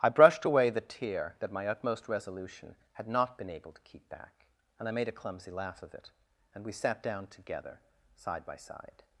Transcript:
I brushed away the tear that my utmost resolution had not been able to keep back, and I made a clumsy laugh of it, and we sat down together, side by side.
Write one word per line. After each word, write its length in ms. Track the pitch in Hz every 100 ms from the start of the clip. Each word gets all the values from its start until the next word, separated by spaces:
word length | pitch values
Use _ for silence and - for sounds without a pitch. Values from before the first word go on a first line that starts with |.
I 60 | 117
brushed 360 | 117 156 165
away 260 | 170 143 123
the 100 | 113
tear 540 | - - 117 92 78 -
that 120 | 101
my 160 | 98 101
utmost 420 | 110 123 113 -
resolution 680 | 104 98 95 92 - 82 85 _
had 140 | - 110
not 300 | 123 127 -
been 140 | 95
able 200 | 80 80
to 100 | 78
keep 280 | - - _
back, 380 | 73 - _ _ _ _ _
and 80 | 113
I 40 |
made 160 | 117 113
a 40 |
clumsy 400 | - 107 92 92
laugh 320 | 90 95 92
of 100 | 80
it, 160 | - - _ _ _ _
and 100 | 101
we 60 | 107
sat 320 | 104 131 110
down 240 | 120 101 98
together, 540 | - - 80 67 - _ _ _
side 280 | - - 82
by 120 | 76
side. 480 | 73 - - - - _ _